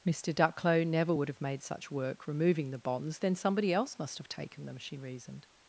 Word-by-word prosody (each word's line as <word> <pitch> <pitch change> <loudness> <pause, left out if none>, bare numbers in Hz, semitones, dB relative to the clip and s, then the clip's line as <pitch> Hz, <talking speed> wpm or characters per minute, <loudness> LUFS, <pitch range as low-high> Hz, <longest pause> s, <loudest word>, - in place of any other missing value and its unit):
Mister 170 -2 0
Ducklow 165 +1 +4
never 165 +1 +3
would 145 -3 +2
have 145 +1 -8
made 135 -1 -3
such - - -8
work, 130 -2 -4
removing 155 -1 +2
the 135 - -7
bonds. 125 +6 -4
Then 190 -2 +1
somebody 195 0 +2
else 220 +8 0
must 145 - -6
have - - -13
taken 70 - -9
them, 130 - -11
she 140 +4 -9
reasoned. 125 - -12
155 Hz, 210 wpm, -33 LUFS, 135-170 Hz, -, Ducklow